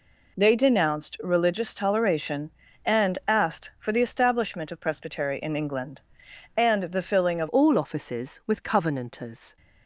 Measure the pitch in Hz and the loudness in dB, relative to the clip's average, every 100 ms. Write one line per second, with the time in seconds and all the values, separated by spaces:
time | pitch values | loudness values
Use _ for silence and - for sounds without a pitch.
0 | _ _ _ - 208 233 269 226 156 151 | _ _ _ 2 4 6 4 4 2 0
1 | - - 185 175 175 170 226 - 202 214 | -6 -8 0 2 2 0 -6 -2 0 2
2 | 226 156 - 143 151 _ _ _ - 220 | 2 0 -2 -6 -6 _ _ _ 0 2
3 | 196 180 - 220 165 - - _ - 220 | 2 0 0 2 2 -2 -14 _ -4 0
4 | 240 - 247 240 220 180 156 165 165 151 | 0 2 0 2 -4 -6 -10 -6 -6 -6
5 | 165 - 143 143 156 151 147 135 131 135 | -8 -6 -4 -4 -4 -4 -4 -4 -6 -14
6 | _ - - - - - 233 208 175 185 | _ -20 -20 -20 -6 0 2 2 0 -4
7 | 175 196 180 170 156 262 311 220 147 151 | 0 2 2 -2 0 4 4 4 0 -6
8 | - 120 131 - - 214 - 214 160 139 | -6 -8 -8 -10 -4 -4 0 0 2 -2
9 | 123 - 120 117 - - _ _ | -6 -10 -12 -12 -18 -20 _ _